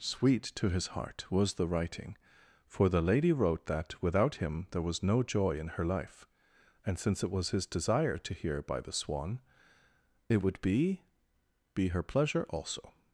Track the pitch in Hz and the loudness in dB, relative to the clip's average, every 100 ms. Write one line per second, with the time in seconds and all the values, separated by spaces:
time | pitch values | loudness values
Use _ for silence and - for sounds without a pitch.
0 | - - 127 117 - - 104 87 - - | -6 2 4 4 0 -2 0 0 -2 -6
1 | - - - 92 98 - 85 85 85 - | -8 -10 -2 2 2 0 0 0 -2 -6
2 | - - _ - - _ _ - 98 87 | -12 -14 _ -20 -20 _ _ 2 4 6
3 | 85 120 170 147 90 82 - 78 - - | 4 4 4 4 2 2 -2 -4 -4 -2
4 | 90 95 127 - 80 78 87 90 85 82 | 0 2 2 0 -4 -4 -4 -4 -2 0
5 | 92 117 123 104 95 73 82 - 85 92 | 2 2 2 0 2 0 -6 -4 -2 -2
6 | - - - _ _ _ _ _ - 87 | -4 -16 -20 _ _ _ _ _ -6 -2
7 | 110 95 90 95 87 98 - 92 90 120 | 0 0 0 -2 0 -2 -2 -4 0 0
8 | 156 78 - 92 85 73 73 65 80 - | 0 -2 -6 -6 -4 -4 -4 -6 -4 -8
9 | - 71 78 123 _ _ _ _ _ _ | -4 -4 -4 -8 _ _ _ _ _ _
10 | _ _ _ 110 95 - 95 107 175 190 | _ _ _ 2 2 0 2 2 2 -2
11 | _ _ _ _ _ _ _ - 92 87 | _ _ _ _ _ _ _ -2 0 0
12 | - 135 147 170 - 78 - - - _ | 0 0 0 -2 -4 -8 -8 -12 -12 _
13 | _ | _